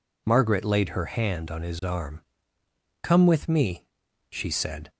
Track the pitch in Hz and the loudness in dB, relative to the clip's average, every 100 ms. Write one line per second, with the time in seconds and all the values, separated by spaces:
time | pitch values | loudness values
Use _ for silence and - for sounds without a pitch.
0 | _ _ - 120 110 101 101 104 98 - | _ _ 2 2 4 0 2 0 0 -2
1 | 82 - 110 85 82 82 85 85 90 90 | -4 -2 -2 -2 -6 -6 -6 -6 -4 -4
2 | 76 76 _ _ _ _ _ _ _ _ | -6 -12 _ _ _ _ _ _ _ _
3 | - 180 180 160 - 160 107 85 _ _ | 2 6 6 4 2 0 0 -4 _ _
4 | _ _ _ - 87 - 82 78 76 | _ _ _ -10 -6 -6 -6 -8 -12